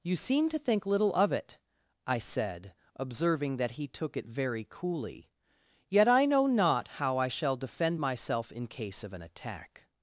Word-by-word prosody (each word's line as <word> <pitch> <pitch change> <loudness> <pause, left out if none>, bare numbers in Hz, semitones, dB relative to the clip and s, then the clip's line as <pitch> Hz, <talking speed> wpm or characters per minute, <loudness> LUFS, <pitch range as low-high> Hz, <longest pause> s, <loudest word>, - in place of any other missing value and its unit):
"You 180 +1 0
seem 280 - +2
to 315 - -1
think 235 -9 0
little 200 0 +3
of 200 +2 +4
it," - - -4 0.5
I 130 -1 +2
said, 100 -4 -5 0.2
observing 140 +1 -1
that 120 -2 -1
he 145 +4 -6
took 150 +3 -7
it - - -3
very 115 -2 -3
coolly. 175 -5 -6 0.6
"Yet 210 +3 +6
I 255 +3 +8
know 275 -1 +5
not 210 -10 +3
how 130 -2 -1
I 130 - +2
shall 135 +1 -1
defend 165 +6 -2
myself 125 -4 -2
in 120 +1 -7
case 110 -4 -9
of 100 -2 -10
an 90 -2 -10
attack." 85 0 -12
140 Hz, 180 wpm, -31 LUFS, 120-200 Hz, 0.6 s, I